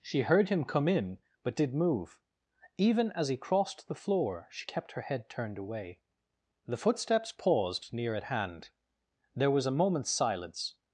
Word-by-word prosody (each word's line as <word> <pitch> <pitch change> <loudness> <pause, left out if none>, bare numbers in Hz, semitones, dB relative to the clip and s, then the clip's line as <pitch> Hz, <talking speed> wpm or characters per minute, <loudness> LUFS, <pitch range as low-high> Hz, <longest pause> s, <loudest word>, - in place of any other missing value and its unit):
She 140 - 0
heard 185 +8 +5
him 185 -7 +2
come 145 +3 +1
in, 95 - +1 0.2
but 125 - -3
did 150 -5 +1
move. 150 - 0 0.6
Even 225 +3 +4
as 165 -4 -1
he 135 -1 0
crossed 190 +8 0
the - - -5
floor 175 - -1
she - - -9
kept - - -6
her - - -5
head 130 -5 -5
turned 110 -5 -6
away. 100 -3 -8 0.7
The 120 +1 -4
footsteps 225 0 +2
paused 90 - +1
near 115 -2 -2
at 105 - -4
hand. 90 -6 -4 0.7
There 140 +2 +4
was 140 -1 +3
a 130 - +1
moment's 165 - +2
silence. - - -1
140 Hz, 170 wpm, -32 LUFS, 110-185 Hz, 0.7 s, heard